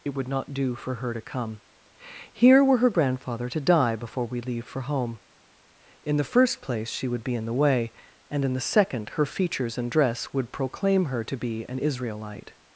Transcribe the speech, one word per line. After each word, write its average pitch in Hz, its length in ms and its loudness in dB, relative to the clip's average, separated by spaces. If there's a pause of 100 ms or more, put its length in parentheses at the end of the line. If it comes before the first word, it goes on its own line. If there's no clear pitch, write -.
"It 139 120 -6
would 135 120 -2
not 135 260 -4
do 131 220 -2
for 127 200 -6
her 117 180 -4
to 113 80 -6
come 110 400 -6 (720)
here 262 300 8
were 269 140 4
her 233 120 4
grandfather 127 600 0
to 151 120 -2
die 135 340 4
before 117 300 -4
we 120 160 -4
leave 117 240 -4
for - 160 -8
home. 123 380 -2 (840)
In 147 140 0
the 147 60 2
first 247 380 2
place, 113 280 -4
she - 180 -6
would 120 160 -2
be 123 120 -2
in 113 100 -4
the 117 80 -4
way, 127 380 2 (380)
and 143 140 -2
in 131 100 0
the 127 80 -2
second, 135 500 0
her 151 140 2
features 135 520 -2
and 120 140 -4
dress 131 420 0
would 131 180 -2
proclaim 190 540 0
her 127 180 -2
to 131 140 -6
be 113 280 -4
an 127 140 -6
Israelite. 110 760 -4 (220)